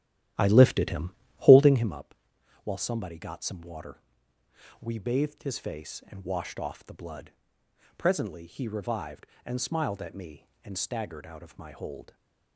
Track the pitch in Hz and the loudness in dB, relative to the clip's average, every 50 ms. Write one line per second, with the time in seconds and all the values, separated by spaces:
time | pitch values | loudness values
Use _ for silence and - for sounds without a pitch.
0 | _ _ _ _ _ _ _ - 107 101 104 120 127 - - - 87 - - 76 | _ _ _ _ _ _ _ 0 2 6 10 10 8 8 8 -2 -2 -2 -2 -4
1 | 80 90 - _ _ _ _ - - - 135 135 139 147 139 120 117 104 78 69 | -6 -8 -10 _ _ _ _ 4 12 12 12 12 12 6 4 4 0 -2 -4 -8
2 | - _ - _ _ _ _ _ _ _ - - _ 107 98 98 - - 117 113 | -12 _ -20 _ _ _ _ _ _ _ -20 -12 _ -8 -6 -6 -6 -6 -6 -6
3 | 98 87 82 82 - 87 82 - - - 95 85 82 85 82 78 78 76 71 - | -6 -8 -10 -12 -10 -12 -12 -10 -10 -10 -10 -10 -12 -12 -12 -12 -12 -14 -16 -18
4 | _ _ _ _ _ _ _ _ _ _ _ - - - - - 117 113 117 110 | _ _ _ _ _ _ _ _ _ _ _ -20 -20 -20 -20 -12 -8 -8 -8 -6
5 | 90 120 123 135 147 147 - _ - 139 123 - - 101 78 76 78 - - - | -4 -2 0 0 -2 -2 -6 _ -10 -10 -10 -8 -8 -8 -8 -8 -12 -14 -16 -16
6 | - - - 98 92 95 95 87 82 - - - 82 73 - - - - 85 - | -16 -16 -16 -12 -8 -6 -6 -6 -6 -8 -10 -8 -8 -8 -8 -12 -18 -20 -16 -14
7 | 85 85 78 76 78 - _ _ _ _ _ _ _ _ _ _ - - _ - | -12 -12 -12 -12 -14 -18 _ _ _ _ _ _ _ _ _ _ -20 -20 _ -2
8 | - 170 190 185 123 95 78 85 85 85 - - 127 110 104 104 92 120 113 104 | -2 0 0 0 -4 -8 -8 -12 -16 -16 -10 -8 -8 -6 -6 -6 -4 -4 -6 -6
9 | 80 76 76 - - _ - - _ - 123 123 - - 165 160 156 117 101 92 | -6 -10 -12 -16 -20 _ -20 -18 _ -8 -8 -6 -6 -6 -4 -4 -4 -4 -6 -8
10 | 92 85 - 98 92 80 76 71 - _ _ _ _ - 95 - - - 120 113 | -10 -12 -10 -12 -14 -14 -16 -18 -20 _ _ _ _ -12 -8 -8 -8 -6 -6 -6
11 | 110 82 82 76 73 82 82 78 85 80 - - 80 78 78 - 95 78 71 67 | -6 -8 -10 -14 -14 -14 -16 -16 -16 -18 -16 -16 -16 -16 -12 -12 -12 -10 -10 -12
12 | 65 - - _ _ _ _ _ _ _ _ | -16 -20 -20 _ _ _ _ _ _ _ _